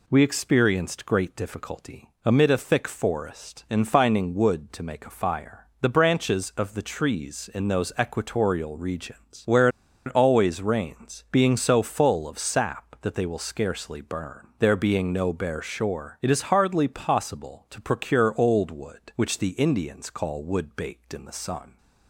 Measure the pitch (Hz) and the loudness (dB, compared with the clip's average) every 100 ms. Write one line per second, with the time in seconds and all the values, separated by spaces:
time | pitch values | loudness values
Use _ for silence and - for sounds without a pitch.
0 | _ 135 143 - - 131 117 92 82 - | _ 4 4 0 2 4 4 2 -4 -10
1 | - 104 92 - 90 - - - - - | 0 0 0 -6 -10 -10 -12 -12 -12 -20
2 | - _ 117 127 151 131 - 147 - - | -20 _ 2 4 6 4 2 0 0 -2
3 | 104 78 78 - - - _ 110 110 143 | -2 -2 -8 -16 -20 -20 _ -2 2 4
4 | 123 107 90 90 110 82 76 - 82 76 | 4 2 0 2 2 2 -6 -12 -10 -10
5 | - - 92 78 69 - _ _ 127 156 | -16 -6 -4 -4 -10 -20 _ _ 0 4
6 | 165 170 - 95 - - 98 104 - - | 4 2 0 -2 -2 -6 -6 -6 -10 -4
7 | 151 95 69 - - 101 101 95 87 - | -2 -2 -6 -12 -12 -4 0 0 0 -2
8 | 117 - - 117 104 87 78 78 90 87 | -2 -4 -4 0 0 0 -4 -6 -6 -6
9 | - - _ - - 120 123 - _ _ | -10 -18 _ -14 2 4 4 2 _ _
10 | - 127 131 123 95 85 98 113 87 - | -2 2 4 6 2 0 -2 -2 -4 -12
11 | - - _ 131 127 123 - 120 107 - | -20 -20 _ 4 4 4 4 2 2 2
12 | 143 90 76 - - 139 107 - _ - | 2 2 -4 -8 -4 -2 -2 -6 _ -8
13 | 104 95 87 82 - - 104 85 - 73 | -6 -2 -4 -4 -8 -4 -4 -4 -10 -14
14 | 71 80 76 - - _ 110 101 104 98 | -8 -8 -8 -14 -20 _ 2 4 2 2
15 | 92 92 90 85 92 78 - - 107 85 | 0 0 0 -2 -4 -6 -8 -4 -4 -4
16 | 71 - 123 139 - 196 190 180 143 - | -10 -4 0 0 2 2 2 2 0 -2
17 | - 127 - 71 69 - _ - - 120 | 0 0 0 -12 -14 -18 _ -18 -6 -4
18 | - 131 110 110 120 113 82 76 69 - | 0 2 2 4 4 4 0 -6 -14 -18
19 | - - 110 - 98 90 151 120 73 - | -12 -4 -2 0 -4 0 2 2 -2 -8
20 | - - 85 73 78 95 76 - 71 - | -14 -6 -4 -4 -2 -2 -2 -8 -10 -10
21 | _ 78 69 - - 85 73 _ _ _ | _ -14 -12 -12 -8 -10 -12 _ _ _